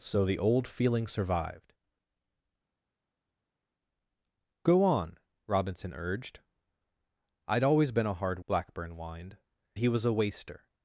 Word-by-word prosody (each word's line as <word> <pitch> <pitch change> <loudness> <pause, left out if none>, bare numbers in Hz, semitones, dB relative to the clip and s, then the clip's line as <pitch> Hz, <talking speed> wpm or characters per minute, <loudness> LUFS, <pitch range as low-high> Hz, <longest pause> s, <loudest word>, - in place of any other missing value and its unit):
So 100 -2 +1
the 95 0 0
old 120 +5 +3
feeling 120 -2 0
survived. 90 -6 -4 2.9
"Go 180 +3 +6
on," 90 - +1 0.3
Robinson 95 -2 -2
urged. 90 +7 -7 1.1
"I'd 120 - +2
always 150 +1 +5
been 115 -1 +1
a 100 - -1
hard," 95 0 -4
Blackburn 85 -1 -3
whined, 85 +4 -13 0.4
"he 120 +3 +2
was 120 -1 0
a 120 - +3
waster. 105 -2 -4
100 Hz, 110 wpm, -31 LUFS, 90-120 Hz, 2.9 s, Go